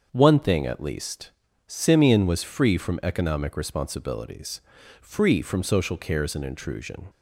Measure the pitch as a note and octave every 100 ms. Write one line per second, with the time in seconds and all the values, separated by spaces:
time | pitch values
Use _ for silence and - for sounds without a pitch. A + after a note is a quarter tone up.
0 | _ B2 C#3+ D3 - E2 B1+ A#1+ D2 A1+
1 | - - - _ _ _ _ - - D#3+
2 | C#3+ A2 F#2 E2+ - - B2+ F2 - F2
3 | F2+ F2+ E2+ D2+ C#2+ - C#2 D2 C#2 -
4 | C#2 A1 - - - - _ _ - -
5 | - - G#3 G2 - F#2+ F#2 G2+ - F2
6 | - D#2 D2 D2+ C2+ C2 - A1 - -
7 | F2+ _